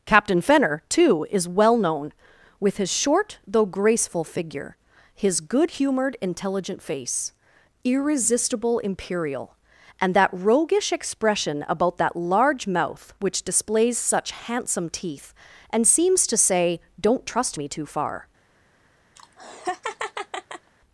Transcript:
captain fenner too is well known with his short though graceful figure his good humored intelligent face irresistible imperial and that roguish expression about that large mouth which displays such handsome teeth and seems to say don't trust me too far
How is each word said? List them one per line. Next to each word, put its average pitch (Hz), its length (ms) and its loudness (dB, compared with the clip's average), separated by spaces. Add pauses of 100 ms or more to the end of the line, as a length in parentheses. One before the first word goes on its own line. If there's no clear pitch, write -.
captain 208 360 4
fenner 208 480 4
too 294 400 4
is 175 180 -2
well 214 300 4
known 156 340 -2 (480)
with 196 180 0
his 190 140 -2
short - 560 0
though 214 200 2
graceful 196 580 0
figure - 520 -8 (380)
his 175 260 0
good 269 320 0
humored 269 500 0
intelligent 190 600 -6
face - 500 -6 (520)
irresistible 247 960 0
imperial 165 760 -6 (440)
and 185 140 0
that 190 180 4
roguish 262 600 2
expression 202 760 -2
about 175 300 0
that 165 180 0
large 208 500 0
mouth 175 540 -4
which - 240 -2
displays 220 540 0
such - 340 -2
handsome 220 580 -6
teeth - 440 -10 (360)
and 226 160 2
seems 370 400 4
to 220 120 -2
say 175 420 2 (180)
don't 214 280 0
trust - 340 -4
me 143 100 -6
too 147 200 -8
far - 400 -6 (2750)